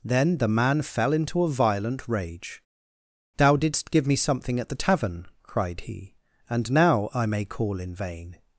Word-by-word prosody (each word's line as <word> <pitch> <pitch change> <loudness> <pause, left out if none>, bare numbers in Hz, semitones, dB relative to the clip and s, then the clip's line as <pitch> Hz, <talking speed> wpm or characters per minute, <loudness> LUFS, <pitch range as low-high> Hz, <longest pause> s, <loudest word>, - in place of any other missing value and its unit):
Then 130 +9 +2
the 120 -6 +1
man 125 +7 +2
fell 140 0 -1
into 160 +3 0
a 170 - +1
violent 120 -2 0
rage.'' 90 -7 -6 0.7
Thou 140 0 +7
didst 150 +1 -1
give 160 -4 +3
me 140 0 +3
something 130 -4 -1
at 120 - -6
the 140 - -5
tavern," 100 - -1 0.2
cried 85 -1 -4
he;" 105 -4 -13 0.3
and 120 0 -2
now 155 -9 +4
I 120 -2 0
may 105 -1 -2
call 100 -2 -4
in 90 0 -9
vain. 85 -2 -10
120 Hz, 175 wpm, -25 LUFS, 100-145 Hz, 0.7 s, Thou